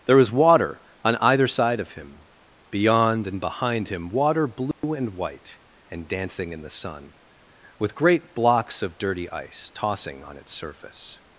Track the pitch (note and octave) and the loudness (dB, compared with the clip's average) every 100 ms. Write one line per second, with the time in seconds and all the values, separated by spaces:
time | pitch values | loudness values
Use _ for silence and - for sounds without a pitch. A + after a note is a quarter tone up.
0 | - C3+ A#2 A#2+ E3 E3 D#2+ - - _ | 6 6 6 4 6 6 4 -6 -18 _
1 | A2 A#2 A#2+ C3+ C3 - A#2+ A#2 G2 - | -2 2 4 4 2 2 0 0 -6 -12
2 | C#2+ C#2+ - _ _ _ _ G2+ G#2+ A2+ | -18 -20 -20 _ _ _ _ 0 4 6
3 | A2+ A2+ G2 F#2+ F2 - B2 A#2 G2 F2+ | 4 2 -2 -4 -6 -4 -2 -2 -4 -6
4 | E2+ A2+ D3 D#3+ C#3+ G#2+ C3 - D3+ D3+ | -4 0 0 0 -2 -4 -6 -4 -6 -4
5 | A#2+ F#2 E2+ C#2 - - _ _ _ E2+ | -6 -4 -6 -8 -18 -20 _ _ _ -14
6 | D#2+ F#2+ F#2 - E2+ E2 D2+ - F#2+ D2 | -6 -6 -4 -6 -8 -10 -12 -10 -10 -12
7 | C#2+ _ _ _ _ _ - _ G#2 - | -18 _ _ _ _ _ -20 _ -6 2
8 | E3 F3 - - A#2 A#2+ A2 - F#2+ - | 2 2 -2 2 4 4 0 -6 -6 -4
9 | G2 F2+ E2+ D#2+ C#2+ - - - G#2+ G2+ | -4 -4 -6 -10 -12 -14 -14 -4 -4 -4
10 | - C#2 D2 C#2 - - D#2+ C#2 - - | -8 -10 -16 -18 -10 -8 -8 -14 -18 -18
11 | - - _ | -18 -18 _